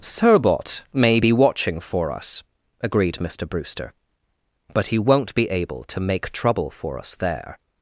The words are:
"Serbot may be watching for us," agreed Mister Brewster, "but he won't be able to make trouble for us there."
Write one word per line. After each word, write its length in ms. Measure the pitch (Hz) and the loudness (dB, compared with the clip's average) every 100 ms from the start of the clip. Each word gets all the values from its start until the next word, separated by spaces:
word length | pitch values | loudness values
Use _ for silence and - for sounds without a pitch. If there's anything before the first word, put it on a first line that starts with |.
"Serbot 800 | - - 233 208 110 85 - - - | -2 2 4 6 4 2 -2 -8 -6
may 280 | 135 120 113 | 2 4 4
be 160 | 113 | 4
watching 480 | 117 135 - - 82 | 6 4 2 -4 -4
for 280 | - 92 78 | -4 -4 -2
us," 320 | 53 - - _ _ _ _ | -4 -4 -4 _ _ _ _
agreed 400 | 113 107 90 - | -2 2 0 0
Mister 260 | 85 - | -6 -6
Brewster, 480 | 85 87 73 - 60 _ _ _ _ _ _ _ _ | -4 -6 -6 -8 -10 _ _ _ _ _ _ _ _
"but 140 | 110 - | -2 0
he 120 | 110 | 0
won't 360 | 110 139 110 | 4 2 2
be 160 | - 117 | -2 0
able 340 | 92 85 62 - | -2 -4 -8 -8
to 140 | - | -4
make 320 | 95 95 - | -2 -2 -4
trouble 380 | - 120 113 73 | -2 0 0 -4
for 300 | - 80 65 | -6 -8 -6
us 160 | - - | -6 -2
there." 420 | 90 67 50 - _ _ | -2 -4 -10 -18 _ _